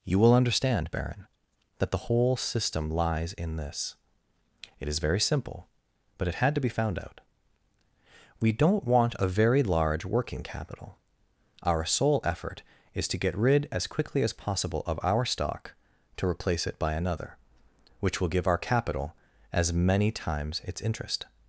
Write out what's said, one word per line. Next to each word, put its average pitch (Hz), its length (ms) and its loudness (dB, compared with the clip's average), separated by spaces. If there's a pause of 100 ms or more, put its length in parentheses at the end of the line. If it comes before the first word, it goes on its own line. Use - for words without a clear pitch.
"You 90 140 0
will 113 160 8
understand, 123 580 2
baron, - 360 -8 (520)
that - 120 -2
the - 160 -4
whole 123 300 2
system 80 540 -4
lies 82 440 -2
in 80 220 -6
this. 73 400 -8 (840)
It 71 80 -4
is 76 120 -2
very 82 200 2
simple, - 480 -2 (500)
but 90 100 0
it 87 80 -2
had 143 180 2
to 147 60 0
be 127 100 0
found 110 280 -2
out. - 220 -12 (1200)
We 113 140 4
don't 175 320 2
want 120 340 4
a 95 80 4
very 113 340 4
large 82 440 2
working 80 360 -2
capital; - 560 -12 (680)
our 82 200 2
sole 143 400 2
effort - 380 -4 (320)
is - 160 -4
to 92 80 -2
get 90 180 0
rid 139 380 4
as - 140 -2
quickly - 340 -2
as 120 100 0
possible 92 540 -4
of 82 180 -2
our 107 220 2
stock - 500 -4 (400)
to - 100 -2
replace 87 400 0
it - 140 -6
by 78 140 0
another, 85 420 -2 (640)
which - 220 0
will 87 80 0
give 90 180 2
our 87 100 4
capital 78 600 -2 (340)
as 85 220 2
many 98 380 4
times 76 520 -4
its - 160 -8
interest. - 460 -6 (220)